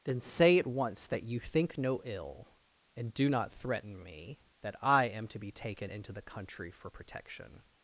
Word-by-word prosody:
"Then 130 -3 -4
say 175 +5 +8
at - - -3
once 125 -6 -3
that - - -5
you 120 +1 -6
think 160 +7 -2
no 130 -2 -2
ill, - - -12 0.5
and 115 -1 -9
do 135 +5 +1
not 135 - -2
threaten 105 -6 -7
me 80 -4 -17 0.2
that - - -9
I 135 -1 +5
am 110 -1 -8
to 110 - -13
be 100 -1 -12
taken 105 -3 -10
into 100 0 -13
the 100 +1 -13
country 95 -5 -13
for 85 - -17
protection. - - -16
115 Hz, 190 wpm, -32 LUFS, 100-130 Hz, 0.5 s, say